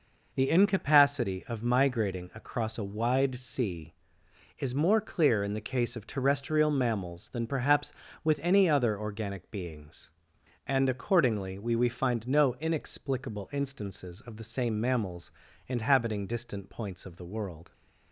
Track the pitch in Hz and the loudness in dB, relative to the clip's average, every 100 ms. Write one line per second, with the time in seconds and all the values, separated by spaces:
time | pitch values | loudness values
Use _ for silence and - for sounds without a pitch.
0 | _ _ _ - 135 165 196 190 - 151 | _ _ _ -2 2 4 4 2 6 6
1 | 143 - 104 92 - 113 120 123 139 120 | 6 4 -2 -2 -4 -2 2 4 2 2
2 | 101 90 90 - - - 110 - 101 104 | 0 -2 -8 -12 -8 -4 -4 -2 -6 -2
3 | 117 131 135 127 - - 110 85 80 _ | 0 2 0 -2 -6 -2 -2 -2 -10 _
4 | _ _ _ _ - - 131 131 165 220 | _ _ _ _ -20 -6 -4 0 2 2
5 | 214 - 151 107 101 107 - 131 117 113 | 0 2 4 4 0 -2 -2 -2 -2 -4
6 | - 139 131 139 - 156 151 143 120 107 | -6 -2 0 0 0 2 2 2 2 0
7 | 87 85 - 120 117 135 131 147 - - | -4 -10 -8 -6 -2 -2 2 2 0 -16
8 | - - 160 151 170 196 185 147 120 101 | -20 -4 0 0 2 4 4 4 2 0
9 | 107 101 104 98 _ 101 87 76 76 - | -4 -2 -4 -6 _ -6 -6 -8 -14 -16
10 | - _ _ _ _ _ - 135 135 127 | -18 _ _ _ _ _ -2 0 2 0
11 | - 185 131 107 95 95 113 117 123 - | 4 4 4 0 -4 -4 -2 2 0 0
12 | 131 120 120 143 143 - 160 160 - - | 0 0 0 2 2 0 -2 -2 -4 -10
13 | - 131 127 104 95 143 139 - 101 - | -4 -4 -2 -6 -4 -4 -4 -4 -6 -6
14 | 90 90 120 110 110 - 120 107 120 127 | -10 -10 -12 -10 -6 -2 0 0 0 0
15 | 98 87 - - - - - 123 110 135 | -2 -6 -12 -20 -20 -20 -6 -4 2 2
16 | 110 104 98 117 - 101 95 - 104 90 | 2 -4 -4 -6 -4 -8 -8 -8 -6 -6
17 | 95 82 90 110 98 80 82 _ _ _ | -12 -10 -8 -4 -6 -8 -14 _ _ _
18 | _ | _